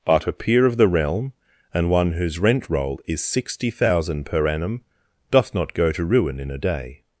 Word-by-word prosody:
But - - +3
a - - -1
peer 120 +3 +3
of 120 -2 +2
the 115 - +7
realm, 95 - -1 0.4
and 85 0 0
one 90 -1 +2
whose 85 -1 -3
rent 115 +7 +2
roll 70 -1 -2
is 80 -2 -3
sixty 125 -1 -2
thousand 80 -8 0
per 75 +1 0
annum, 85 +10 -3 0.5
doth - - +4
not - - -3
go 80 -1 +2
to 85 +2 -4
ruin 85 - +1
in 70 0 -8
a 70 - -7
day. - - -5
85 Hz, 200 wpm, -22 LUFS, 75-115 Hz, 0.5 s, the